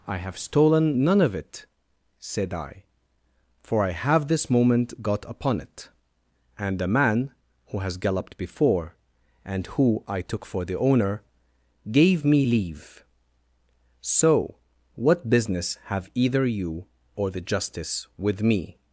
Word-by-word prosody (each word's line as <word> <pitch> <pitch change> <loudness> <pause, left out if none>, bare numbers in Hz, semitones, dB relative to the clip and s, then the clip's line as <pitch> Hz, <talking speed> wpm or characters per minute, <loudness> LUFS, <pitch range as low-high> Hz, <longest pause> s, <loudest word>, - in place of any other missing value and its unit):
I 100 - -4
have 90 +1 -9
stolen 155 -3 +3
none 190 +6 +5
of 135 - +3
it, - - -11 0.5
said 95 -1 -5
I, 85 +3 -9 0.8
for 110 -2 0
I 95 - -1
have 145 - +1
this 160 0 0
moment 120 -1 +3
got 105 -2 -2
upon - - -2
it, - - -17 0.7
and 95 -2 -4
the 90 - -2
man, 125 +3 +2 0.4
:who 105 - -6
has 95 -2 -5
galloped 95 -1 -3
before, - - 0 0.5
and 95 -2 -5
who 120 -6 +1
I 100 -2 -4
took 110 +2 -8
for 95 -3 -5
the 95 -1 -5
owner, 115 -6 +2 0.7
gave 160 +4 +5
me 145 -1 +5
leave: 100 - -2 1.0
so, 155 - +3 0.4
what 155 -1 +2
business 100 -8 +1
have 95 -1 -5
either 130 +2 +2
you, 90 -8 -4 0.3
or 100 -2 -2
the 90 -1 -7
Justice - - -4
with 105 +1 -2
me. 110 -6 0
110 Hz, 140 wpm, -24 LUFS, 95-135 Hz, 1.0 s, none